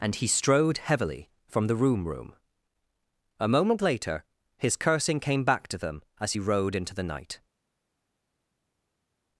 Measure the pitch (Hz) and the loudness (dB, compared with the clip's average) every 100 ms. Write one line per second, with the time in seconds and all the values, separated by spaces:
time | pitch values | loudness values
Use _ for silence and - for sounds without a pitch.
0 | 107 104 104 - - 139 160 156 - 151 | -4 -2 0 0 4 4 4 0 0 0
1 | 87 65 - _ _ 113 107 113 135 113 | 0 -4 -14 _ _ 0 2 2 2 2
2 | 82 67 58 - _ _ _ _ _ _ | -2 -6 -10 -18 _ _ _ _ _ _
3 | _ _ _ _ 107 135 202 226 196 117 | _ _ _ _ 2 2 2 2 0 0
4 | - 78 _ _ _ _ 127 - 165 156 | -4 -6 _ _ _ _ -2 0 2 2
5 | - 151 143 139 131 127 - 92 82 76 | 0 -2 0 0 2 0 -2 -6 -6 -8
6 | _ _ 104 104 98 101 98 95 90 98 | _ _ -4 -2 0 0 0 -2 -6 -6
7 | 90 73 - - _ _ _ _ _ _ | -6 -6 -12 -18 _ _ _ _ _ _
8 | _ _ _ _ _ _ _ _ _ _ | _ _ _ _ _ _ _ _ _ _
9 | _ _ _ | _ _ _